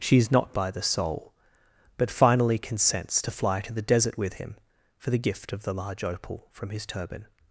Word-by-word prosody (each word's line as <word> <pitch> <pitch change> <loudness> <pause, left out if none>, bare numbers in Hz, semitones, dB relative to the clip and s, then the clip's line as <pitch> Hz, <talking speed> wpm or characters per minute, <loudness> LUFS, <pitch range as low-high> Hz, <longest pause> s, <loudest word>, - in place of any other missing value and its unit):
She 130 - +6
is 115 -3 +4
not 125 -5 +3
by 95 -2 -2
the - - -9
soul, - - -1 0.6
but 125 -3 0
finally 120 -2 +5
consents 110 -1 +2
to - - -5
fly 95 0 -1
to 115 +2 -11
the 110 -1 -5
desert 115 +1 +3
with 100 -3 -3
him - - -12 0.4
for - - -6
the 125 - +2
gift 100 -2 -4
of 100 +2 -8
the 95 - -4
large 95 0 -7
opal 90 0 -8
from 100 - -11
his 105 0 -7
turban. 100 +3 -9
105 Hz, 210 wpm, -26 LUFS, 95-120 Hz, 0.6 s, She